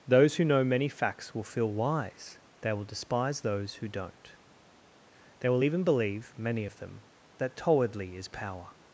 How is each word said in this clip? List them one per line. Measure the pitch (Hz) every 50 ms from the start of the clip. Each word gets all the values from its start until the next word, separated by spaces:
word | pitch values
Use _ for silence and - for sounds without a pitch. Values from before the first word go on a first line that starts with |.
| _
Those | 127 123 127 143 151 -
who | - 170
know | 156 143 135 131
many | 127 127 127 143 143
facts | - - 120 104 92 - - - -
will | 117 101
feel | - - 123 117 107
wise! | 104 104 113 135 160 156 117 90 - - - - - - - - - -
They | - 113 107
will | 104 104
despise | 104 107 - - - 127 120 127 135 147 143
those | - 113 101 101 101 101 -
who | - 117
don't. | 107 101 98 92 87 - - - - - - - - - - - - - - - - - - - - - - - - - -
They | - 127
will | 127 127 135
even | 147 156 180 185
believe, | 165 147 123 113 101 101 107 117 - -
many | 123 110 117 117 113
of | 104 98 - -
them, | 98 92 98 104 - - - - - - -
that | - 135 127 -
towardly | - - 175 160 139 123 110 107 104 95 92 90
is | 92 98
power. | - - - 113 101 92 90 87 - - - - -